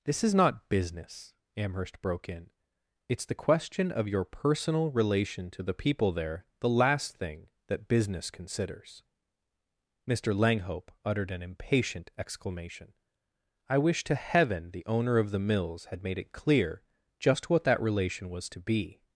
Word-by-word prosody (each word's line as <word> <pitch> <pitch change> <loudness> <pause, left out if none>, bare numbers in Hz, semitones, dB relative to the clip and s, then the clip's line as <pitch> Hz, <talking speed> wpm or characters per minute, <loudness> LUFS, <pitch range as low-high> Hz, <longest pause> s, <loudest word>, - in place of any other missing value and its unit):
"This 145 +8 0
is 220 -2 +5
not 180 - +5
business," 85 -4 -4 0.2
Amherst 95 -3 -5
broke 90 -2 -3
in. 85 -3 -11 0.6
"It's - - -2
the - - -6
question 165 +4 +2
of 110 -7 -1
your 100 -2 0
personal 155 - +1
relation 100 -6 0
to 95 - -9
the 95 0 -3
people 125 -7 +2
there 80 +1 -5
the 120 - +1
last 125 +4 +4
thing 80 -4 -9 0.2
that 105 - -4
business 105 -8 +1
considers." - - -8 1.0
Mister 115 -3 +1
Langhope 100 -5 +1 0.2
uttered 105 -2 -1
an 90 -2 -7
impatient 90 0 -1
exclamation. 85 -3 -9 0.8
"I 135 - +3
wish 160 +3 +3
to 150 - +2
heaven 110 - +2
the 90 -3 -11
owner 115 +1 +3
of 105 -2 +1
the 100 -1 -1
mills 95 -5 -1
had 95 +1 -11
made 95 0 -3
it 90 - -8
clear 150 -3 +2 0.4
just 135 +5 +3
what 165 -1 +5
that - - +5
relation 95 -4 -1
was 90 0 -7
to - - -13
be!" 105 -1 -2
105 Hz, 155 wpm, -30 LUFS, 90-130 Hz, 1.0 s, is